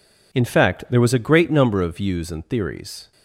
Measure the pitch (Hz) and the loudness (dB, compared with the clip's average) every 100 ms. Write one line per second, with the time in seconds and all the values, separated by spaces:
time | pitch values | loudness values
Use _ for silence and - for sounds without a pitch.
0 | _ _ _ 131 117 170 113 - - 123 | _ _ _ -2 0 2 2 0 -2 2
1 | 120 123 110 165 170 156 127 98 87 78 | 2 0 2 2 4 2 2 2 -2 -4
2 | 98 87 82 80 - 123 85 50 - - | -4 -4 -6 -10 -6 -6 -6 -8 -16 -18
3 | - _ | -20 _